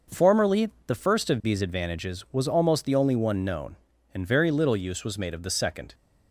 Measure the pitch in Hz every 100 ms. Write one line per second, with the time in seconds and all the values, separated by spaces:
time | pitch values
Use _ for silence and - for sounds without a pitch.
0 | - - 180 220 208 202 220 _ - 120
1 | 185 214 - 131 110 101 95 90 85 85
2 | 95 90 - 131 131 156 170 160 - 135
3 | 139 123 110 98 95 82 62 - _ _
4 | _ 95 92 131 170 147 151 107 92 90
5 | 117 101 90 82 90 - 90 80 67 -
6 | _ _ _